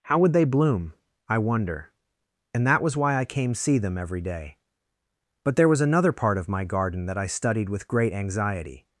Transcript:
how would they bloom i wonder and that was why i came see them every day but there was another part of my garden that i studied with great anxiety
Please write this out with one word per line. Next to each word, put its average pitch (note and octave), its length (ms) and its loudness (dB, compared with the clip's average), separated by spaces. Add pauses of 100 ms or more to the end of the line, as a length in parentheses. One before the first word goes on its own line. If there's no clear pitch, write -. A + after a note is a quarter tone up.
how D3+ 160 0
would F3 140 6
they E3+ 100 4
bloom C3 500 2 (360)
i A2+ 80 0
wonder G#2+ 540 -2 (600)
and A#2+ 140 0
that C#3+ 140 2
was D3 160 -2
why C#3+ 180 2
i C3 100 0
came B2 280 -4
see C#3 240 0
them F#2+ 200 -2
every F2+ 240 -6
day E2+ 360 -8 (840)
but C#3 120 -2
there E3 140 6
was D3+ 120 4
another D#3+ 300 2
part G#2 260 0
of F2+ 120 -4
my G2 140 -2
garden F#2 420 -2
that F#2 120 -4
i G2 100 -4
studied G#2+ 420 -2
with G2+ 180 -6
great A#2 260 0
anxiety F#2+ 720 -4 (160)